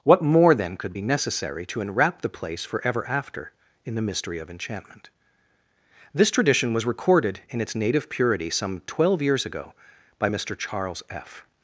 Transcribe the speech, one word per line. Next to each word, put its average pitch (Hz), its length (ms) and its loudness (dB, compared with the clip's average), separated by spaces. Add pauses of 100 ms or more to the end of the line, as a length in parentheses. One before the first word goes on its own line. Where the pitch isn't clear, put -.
What 170 200 8
more, 160 320 6
then, 90 220 -4
could - 180 -8
be 95 80 -6
necessary 92 640 -4
to - 160 -6
enwrap 107 400 0
the - 80 -4
place - 360 -8
forever 117 420 -4
after - 460 -8 (320)
in 117 100 -8
the 110 80 -2
mystery 92 360 -4
of 80 120 -10
enchantment? - 580 -12 (1040)
This 175 180 4
tradition 135 420 4
was 113 120 0
recorded 120 640 2
in 120 120 -6
its - 140 -4
native 117 360 0
purity 98 400 0
some 95 360 -4
twelve 170 360 0
years 139 240 0
ago - 260 -10 (460)
by 104 100 2
Mister 104 280 -2
Charles 95 540 -6
F. - 360 -12 (180)